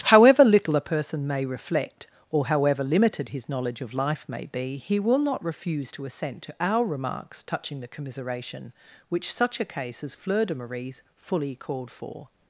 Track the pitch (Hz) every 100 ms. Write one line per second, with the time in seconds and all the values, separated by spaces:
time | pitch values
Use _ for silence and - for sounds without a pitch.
0 | - 220 240 269 262 208 - 151 - 156
1 | 151 151 143 139 135 127 - 160 131 _
2 | - _ _ 156 127 151 143 135 135 170
3 | 220 - 131 135 - 135 127 120 120 127
4 | 139 151 - 120 - 127 131 139 - 202
5 | 208 269 294 269 165 156 175 151 131 -
6 | 139 - 147 120 - - 180 226 233 139
7 | 131 - - - - 165 - 143 123 -
8 | 139 131 127 123 - 131 127 - - -
9 | _ 175 - - 240 - 220 - 123 123
10 | 143 - 190 202 214 135 120 123 127 127
11 | _ _ - 175 143 123 - 131 123 -
12 | 120 - 131 _